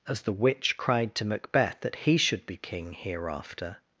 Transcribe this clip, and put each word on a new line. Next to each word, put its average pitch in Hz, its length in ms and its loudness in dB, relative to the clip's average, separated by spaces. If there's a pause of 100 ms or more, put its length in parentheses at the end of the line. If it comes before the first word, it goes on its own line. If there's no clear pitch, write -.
as 135 140 -2
the 110 100 -2
witch 110 460 2
cried 117 380 2
to 110 100 -2
Macbeth 107 560 2
that - 140 -4
he 156 220 4
should - 280 0
be 90 120 -8
king 85 360 -8
hereafter! 85 840 -6 (220)